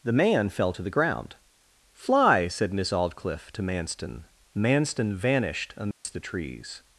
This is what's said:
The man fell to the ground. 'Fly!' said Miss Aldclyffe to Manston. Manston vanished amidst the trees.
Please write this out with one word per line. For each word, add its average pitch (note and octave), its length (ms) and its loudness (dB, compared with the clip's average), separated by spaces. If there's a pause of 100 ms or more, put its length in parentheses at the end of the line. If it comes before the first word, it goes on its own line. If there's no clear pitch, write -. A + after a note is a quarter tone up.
The A#2 100 0
man C#3 360 4
fell F#2 240 0
to F#2 100 -8
the F#2 80 -4
ground. C#3 460 0 (580)
'Fly!' G#3 540 4
said G2 260 -2
Miss F#2+ 180 0
Aldclyffe F2 600 -2
to - 120 -6
Manston. E2 640 -6 (300)
Manston A#2 600 2
vanished A2 640 -2
amidst - 360 -8
the E2+ 80 -8
trees. C2 640 -8 (160)